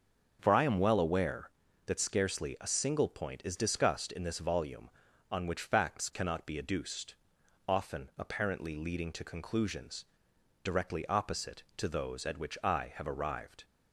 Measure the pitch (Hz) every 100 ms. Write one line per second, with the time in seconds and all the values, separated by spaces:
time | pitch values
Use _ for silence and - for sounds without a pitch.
0 | _ _ _ _ - 107 147 98 101 107
1 | 80 92 82 - - _ _ _ - 92
2 | - 107 95 - 76 62 - - 131 151
3 | 113 - 73 67 - 90 107 - 117 71
4 | - - 87 - 82 87 73 60 60 _
5 | _ _ _ 92 87 82 - 113 92 -
6 | - - 90 82 - 76 71 92 - -
7 | - - _ _ _ _ - 95 - 73
8 | - - - - 104 92 80 76 82 85
9 | 82 - - 85 - 113 104 73 62 -
10 | - _ _ _ _ _ - 87 - 82
11 | 78 104 - - - - - - 95 76
12 | 65 64 - 76 76 - 98 82 64 -
13 | 76 69 73 65 - - - _ _